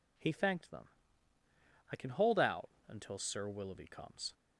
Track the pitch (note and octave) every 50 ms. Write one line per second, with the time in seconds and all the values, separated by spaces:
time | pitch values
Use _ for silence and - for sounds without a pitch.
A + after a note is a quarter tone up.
0 | _ _ _ _ - - D#3 - - G3 F#3 E3+ - - - B1 - - _ _
1 | _ _ _ _ _ _ _ _ _ _ _ _ _ _ _ _ _ - - -
2 | - C3 B2+ F3 G#3 A#3 A3+ G3 C#3 A2+ F2+ E2 - - _ _ _ - A2 G#2
3 | - - G2+ G2 - - - G#2+ G2+ G#2 G2+ G#2 G2 F#2+ F2+ E2 D#2 - - -
4 | - - - - - - - _ _ _ _